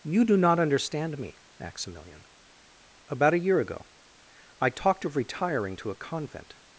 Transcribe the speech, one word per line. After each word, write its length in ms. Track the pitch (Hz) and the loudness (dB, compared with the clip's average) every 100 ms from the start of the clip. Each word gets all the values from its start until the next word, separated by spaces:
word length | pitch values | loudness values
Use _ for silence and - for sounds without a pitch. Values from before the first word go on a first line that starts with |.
"You 220 | 156 190 | 0 2
do 120 | 226 202 | 4 6
not 220 | 175 170 | 6 4
understand 600 | 160 139 - 151 160 143 | 4 2 0 -6 -6 -8
me, 180 | 95 - - - | -10 -12 -20 -14
Maximilian. 640 | 85 - - 82 80 78 - - - - - - - - - | -14 -10 -12 -12 -18 -20 -20 -20 -20 -20 -20 -20 -20 -20 -12
About 260 | 131 147 | 2 4
a 60 | 175 | 4
year 200 | 180 185 | 2 0
ago, 260 | 113 - - - - - - - - - | 0 -8 -14 -20 -20 -20 -20 -20 -20 -2
I 100 | 131 | -2
talked 360 | - 196 190 | 2 0 0
of 100 | 175 | -2
retiring 600 | 143 117 - 180 139 98 95 | -4 -4 -6 -4 -2 -4 -6
to 140 | 110 | -8
a 60 | 98 | -8
convent. 600 | - 160 147 80 - - - | -8 -8 -8 -12 -16 -20 -20